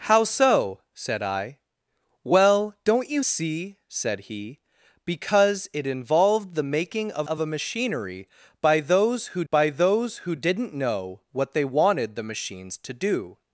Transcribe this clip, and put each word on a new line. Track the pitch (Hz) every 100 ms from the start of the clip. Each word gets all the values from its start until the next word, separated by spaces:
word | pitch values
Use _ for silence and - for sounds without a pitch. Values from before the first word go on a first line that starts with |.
"How | - 220
so?" | 220 - 262 190 104 95 _
said | - - 110
I. | 101 98 107 143 _ _ _ _ _ _
"Well, | - 185 196 202 208 _
don't | - 233 254
you | 294
see," | 262 - 165 156 190 196 _
said | - 117 98
he, | - 107 104 143 _ _ _ _
"because | - 170 - 208 202 202 -
it | 147
involved | 135 131 120 156 196 220 196
the | 165
making | 139 147 175 220 214
of | 151
of | 147 156
a | 156
machinery | 156 - 226 247 147 98 92 95 _ _ _
by | 156 156
those | 143 185 220 240 -
who | 180 165
by | 151 151
those | 139 180 214 240 -
who | 175
didn't | 156 156 190 240
know | 143 127 104 92 92 _
what | 131 135
they | 156
wanted | 139 131 185 175 110 107
the |
machines | 110 110 - 95 92 -
to | -
do. | 123 202 160 92 95 _